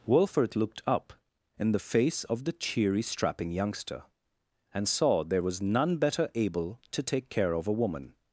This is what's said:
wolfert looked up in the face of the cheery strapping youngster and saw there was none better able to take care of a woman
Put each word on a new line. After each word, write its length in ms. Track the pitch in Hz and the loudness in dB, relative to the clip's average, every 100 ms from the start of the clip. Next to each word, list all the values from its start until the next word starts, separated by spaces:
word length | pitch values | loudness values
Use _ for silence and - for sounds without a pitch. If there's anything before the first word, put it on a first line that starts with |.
| - | 4
wolfert 480 | 139 196 - 117 | 4 4 2 0
looked 260 | 110 110 - - | 0 -2 -2 -2
up 260 | 123 - - _ _ _ - | -2 -2 -20 _ _ _ -4
in 120 | 107 | 0
the 80 | 101 | 0
face 440 | - 117 135 - | 2 2 2 -2
of 220 | - 117 | -4 -4
the 60 | 143 | -4
cheery 500 | - - - 101 98 | -6 -4 0 2 2
strapping 500 | - - 87 - 85 | -2 -2 -2 -2 -4
youngster 520 | 87 104 101 - 65 - _ _ _ _ _ _ | -2 -2 -4 -10 -12 -14 _ _ _ _ _ _
and 140 | 98 101 | -4 -2
saw 360 | - 151 92 | 2 4 4
there 200 | 80 92 | 2 0
was 180 | 90 92 | 0 -2
none 360 | 98 113 160 165 | 0 2 2 2
better 320 | 147 156 160 | 0 0 -2
able 440 | 117 104 85 85 117 _ | 0 0 0 -4 -8 _
to 120 | - | -6
take 260 | 131 135 127 | -2 -4 -2
care 240 | - 92 | 0 2
of 140 | 85 90 | 0 0
a 60 | |
woman 400 | 110 113 73 65 _ _ | 0 0 -2 -10 _ _